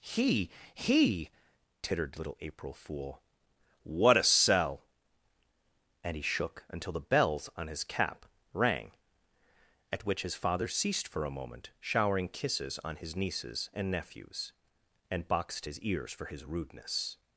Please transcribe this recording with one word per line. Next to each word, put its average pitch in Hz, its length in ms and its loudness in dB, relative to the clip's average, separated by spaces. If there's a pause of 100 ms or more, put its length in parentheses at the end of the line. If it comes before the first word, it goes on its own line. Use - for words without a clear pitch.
he! 175 480 2 (240)
he!" 175 560 4 (520)
tittered 76 360 -2
little 76 240 -6
April 73 320 -10
Fool. 69 480 -8 (640)
"What 98 340 8
a 95 60 6
sell!" 85 600 4 (1200)
And 82 140 -4
he 76 40 -6
shook - 480 -2
until 90 220 -6
the 80 80 -2
bells 78 560 2
on 82 120 -6
his 78 160 -8
cap - 420 -2 (280)
rang; 87 380 0 (1000)
at - 140 -6
which 98 180 0
his 90 120 -4
father 90 320 0
ceased - 400 -2
for - 160 -4
a 143 80 -2
moment 62 380 -10 (100)
showering 98 480 2
kisses - 560 -4
on 78 140 -6
his 80 180 -10
nieces 85 580 -4
and 98 160 -4
nephews, - 600 -8 (580)
and 87 180 -2
boxed - 400 -2
his 76 160 -8
ears 80 320 -2
for 82 140 -10
his 69 180 -10
rudeness. 69 760 -6 (180)